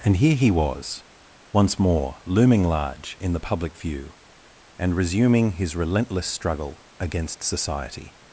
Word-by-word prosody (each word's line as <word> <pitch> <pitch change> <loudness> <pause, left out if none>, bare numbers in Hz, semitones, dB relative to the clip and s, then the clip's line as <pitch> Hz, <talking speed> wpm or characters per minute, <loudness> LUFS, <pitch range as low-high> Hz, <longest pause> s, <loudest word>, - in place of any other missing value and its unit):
And 100 -5 +4
here 155 - +5
he 130 -3 +5
was 75 - -2 0.5
once 100 -2 +4
more 80 -9 +1
looming 110 +3 +5
large 75 -5 -3
in 90 -1 -2
the 85 - -2
public 85 +1 -5
view 70 -5 -9 0.6
and 90 -1 -1
resuming 110 +5 +3
his 90 -3 -4
relentless 90 +2 -1
struggle 75 -5 -4 0.2
against 80 -3 -5
society! - - -4
90 Hz, 135 wpm, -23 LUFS, 80-100 Hz, 0.6 s, here